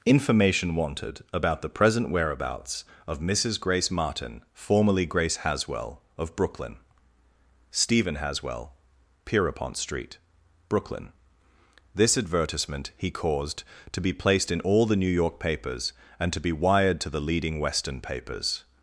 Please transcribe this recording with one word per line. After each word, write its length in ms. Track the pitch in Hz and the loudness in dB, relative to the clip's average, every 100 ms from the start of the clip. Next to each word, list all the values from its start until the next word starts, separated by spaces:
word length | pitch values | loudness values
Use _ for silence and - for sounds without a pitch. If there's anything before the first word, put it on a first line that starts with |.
Information 680 | - 139 - 110 98 - 87 | 6 6 6 6 6 4 0
wanted 460 | 82 76 67 - - - | -2 -2 -4 -10 -12 -6
about 300 | 87 82 78 | -2 -2 -2
the 80 | 78 | -6
present 400 | - 110 113 117 | 2 4 4 0
whereabouts 760 | 85 80 69 65 64 - - - - | 0 0 -2 -6 -6 -10 -12 -12 -16
of 160 | - 76 | -8 -4
Missus 380 | 82 101 120 107 | -2 0 -2 -2
Grace 320 | 92 90 - | 0 0 0
Martin, 500 | 90 76 - 60 57 _ | -2 -2 -4 -10 -12 _
formerly 540 | - - 104 104 95 | -20 2 4 6 4
Grace 320 | 85 90 82 - | 2 0 0 0
Haswell 640 | 85 71 - 60 57 - _ - | -2 -2 -4 -6 -8 -12 _ -8
of 180 | 82 | -8
Brooklyn. 420 | - 90 - 60 - _ _ _ _ _ _ _ _ _ | -2 -2 -2 -12 -12 _ _ _ _ _ _ _ _ _
STEPHEN 460 | - - 117 92 | -4 2 2 2
HASWELL, 580 | 73 73 71 67 60 62 _ _ _ _ _ | -2 -4 -4 -6 -8 -10 _ _ _ _ _
Pierrepont 520 | - 107 85 - 64 - | 0 2 2 -2 -8 -6
Street, 400 | - 67 58 - _ _ _ _ _ | -6 -8 -8 -18 _ _ _ _ _
Brooklyn. 440 | 104 - - - _ _ _ _ _ _ _ _ | -2 -2 -10 -12 _ _ _ _ _ _ _ _
"This 240 | 85 113 135 | 2 4 4
advertisement 720 | 92 85 78 76 - 71 69 _ | 0 0 0 -4 -6 -8 -10 _
he 140 | 92 | -6
caused 520 | - 85 73 73 - - - - | -2 -2 0 -4 -8 -14 -20 -12
to 100 | - | -4
be 100 | 92 | -4
placed 380 | 87 98 98 - | 0 2 2 2
in 120 | 85 | -2
all 260 | 92 104 | 4 4
the 100 | 113 | 4
New 160 | 101 92 | 2 4
York 260 | 87 82 - | 2 2 0
papers 540 | 82 76 67 62 - - - - | -4 -2 -4 -6 -8 -10 -20 -4
and 140 | 87 | -4
to 80 | 82 | -2
be 140 | 85 | -2
wired 480 | 78 90 98 95 82 | 0 2 4 4 0
to 80 | - | -4
the 120 | 73 | -4
leading 380 | 73 85 78 78 | 0 0 0 -2
Western 400 | 73 - 76 65 | -2 -2 -6 -10
papers. 640 | - 65 - 55 - - _ _ | -8 -10 -8 -6 -6 -6 _ _